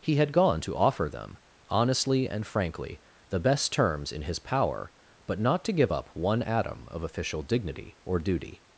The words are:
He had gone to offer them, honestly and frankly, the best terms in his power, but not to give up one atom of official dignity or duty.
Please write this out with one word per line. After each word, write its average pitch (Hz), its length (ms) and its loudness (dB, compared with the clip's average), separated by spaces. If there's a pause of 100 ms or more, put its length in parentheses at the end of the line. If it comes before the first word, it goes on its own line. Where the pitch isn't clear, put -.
He 156 140 2
had 147 180 4
gone 151 280 4
to - 140 -4
offer 92 340 2
them, 52 280 -10 (320)
honestly 131 580 2
and 107 180 -4
frankly, - 540 -4 (300)
the 95 100 -2
best 131 320 2
terms 76 400 0
in 78 120 -6
his 82 160 -4
power, 76 520 -2 (360)
but 95 120 -4
not 131 260 2
to 226 60 0
give 151 220 2
up 69 240 -4
one 98 260 2
atom - 480 -2
of 85 140 -6
official 82 400 -4
dignity 85 600 -4
or 92 120 -2
duty. 85 460 -2 (140)